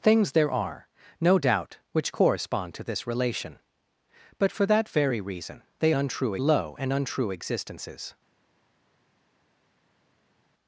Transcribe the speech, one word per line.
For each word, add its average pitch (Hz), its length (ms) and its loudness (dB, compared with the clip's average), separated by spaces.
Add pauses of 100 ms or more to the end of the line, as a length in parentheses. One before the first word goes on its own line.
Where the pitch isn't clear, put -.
Things 220 300 4
there 151 180 4
are, 95 380 -4 (320)
no 180 180 4
doubt, 113 400 0 (140)
which - 200 -2
correspond 104 640 0
to - 100 -12
this - 220 -6
relation: 120 540 -4 (800)
but 196 120 2
for - 140 0
that 214 240 2
very 135 320 0
reason 90 400 -8 (160)
they 160 180 4
untrue 131 420 -2
low 117 400 0
and 131 140 -2
untrue 131 400 -2
existences. 85 840 -10 (2500)